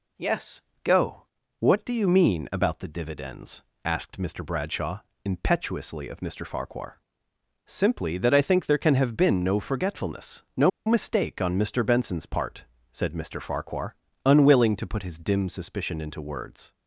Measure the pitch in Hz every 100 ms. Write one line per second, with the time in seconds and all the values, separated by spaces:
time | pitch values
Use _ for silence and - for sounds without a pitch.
0 | _ _ 160 214 - - _ _ - 180
1 | - - _ _ _ _ 120 196 - 240
2 | 196 185 151 85 69 95 90 - 85 80
3 | 78 76 67 53 52 - _ _ 82 82
4 | - - 90 - 82 82 76 - 78 95
5 | _ _ 101 92 - 175 - 82 - 78
6 | 69 - 85 - 85 71 65 - 50 -
7 | _ _ _ _ _ _ - - 214 240
8 | 85 90 117 139 - 180 - 147 160 135
9 | 127 113 175 92 90 101 - 131 185 -
10 | 90 - - - _ - 151 _ 220 226
11 | - 208 98 - 90 92 107 123 110 120
12 | - 85 - - 65 - - _ _ -
13 | 85 80 78 80 - 73 - 73 92 _
14 | _ _ 135 147 139 131 117 107 98 110
15 | 92 80 82 98 95 - 87 98 - 80
16 | 78 78 73 69 55 - - _